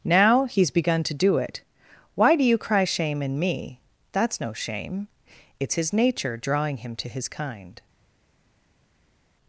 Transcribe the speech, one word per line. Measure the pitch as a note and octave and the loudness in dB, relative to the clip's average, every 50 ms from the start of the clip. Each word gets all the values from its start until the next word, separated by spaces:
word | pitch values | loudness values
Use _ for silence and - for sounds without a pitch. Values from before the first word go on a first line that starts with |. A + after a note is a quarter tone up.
| _ | _
"Now | D#3 E3+ F#3 G3+ G#3+ A#3+ C4 C4+ | 4 4 6 6 6 6 4 2
he's | B3 - G3 F3+ D3 | 2 2 2 2 4
begun | - F3 D3+ E3+ E3 E3 D#3+ | 2 0 2 2 0 0 -2
to | - D3 | -4 -2
do | C3+ F#3 G3 F3 | 2 2 2 4
it, | B2+ B2 - - - _ _ _ _ _ _ - - _ _ _ | 2 0 -2 -8 -16 _ _ _ _ _ _ -20 -20 _ _ _
why | - G#3 C4 E4 | 2 4 4 6
do | D4 C4+ | 4 4
you | B3 A#3 | 4 2
cry | A3 - - A3 G3 F#3+ | 2 2 2 2 2 2
shame | F3 - - E3 D3+ D3 D3 | 2 0 -2 -2 -2 -2 -2
in | C#3+ C3+ C3+ C#3+ | -2 -2 -2 -2
me? | E3+ F#3+ D3 - - - B2 _ _ _ _ _ _ _ | -2 -2 -2 -4 -8 -12 -14 _ _ _ _ _ _ _
That's | - G3 A3 A#3 - - | -2 -2 -2 -2 -2 -6
no | D3 A#2 A2 | -6 -8 -6
shame. | - - - G#2+ G#2 F2 - F3+ G3 G3+ - _ _ _ _ - - - _ _ _ | -8 -8 -6 -6 -8 -6 -6 -6 -8 -8 -10 _ _ _ _ -20 -20 -20 _ _ _
It's | - - - | -6 -4 -2
his | F3 D#3+ D#3 - | -4 -2 0 0
nature | G#3+ A#3 B3+ B3 - - B2+ A#2 | 2 2 2 0 -2 -6 -6 -6
drawing | A#2 - C3+ C#3 D3 D3+ D3+ C#3+ | -4 -4 -2 -2 0 0 -2 -4
him | A2+ G#2+ A#2+ A#2 | -6 -8 -10 -10
to | - - B2 | -10 -10 -8
his | G#2 C3 - | -8 -8 -8
kind." | - - - D3+ C#3 A#2 G2+ F#2+ F2 - - _ _ _ _ _ _ _ _ _ _ _ _ _ _ _ _ _ _ _ _ _ _ _ _ _ _ _ _ _ _ _ _ _ | -8 -8 -8 -8 -8 -8 -10 -14 -18 -20 -20 _ _ _ _ _ _ _ _ _ _ _ _ _ _ _ _ _ _ _ _ _ _ _ _ _ _ _ _ _ _ _ _ _